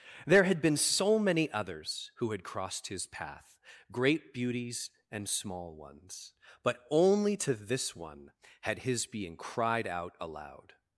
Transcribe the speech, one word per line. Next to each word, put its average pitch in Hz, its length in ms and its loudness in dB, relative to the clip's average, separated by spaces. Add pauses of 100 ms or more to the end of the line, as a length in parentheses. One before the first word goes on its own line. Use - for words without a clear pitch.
(240)
There 185 180 8
had 180 180 4
been 156 160 4
so 208 420 4
many 165 320 4
others 92 640 -6
who 117 160 -2
had 98 120 -6
crossed - 440 -6
his 92 200 -6
path - 520 -12 (320)
great 135 420 2
beauties 120 580 -4 (200)
and 104 180 -6
small 87 480 -6
ones 73 600 -16 (280)
but - 280 -2
only 196 460 4
to 131 180 0
this 107 420 -4
one 73 360 -14 (300)
had 101 180 -4
his 120 260 -2
being 87 300 -8
cried 117 500 -2
out 87 340 -4
aloud. 76 540 -12 (220)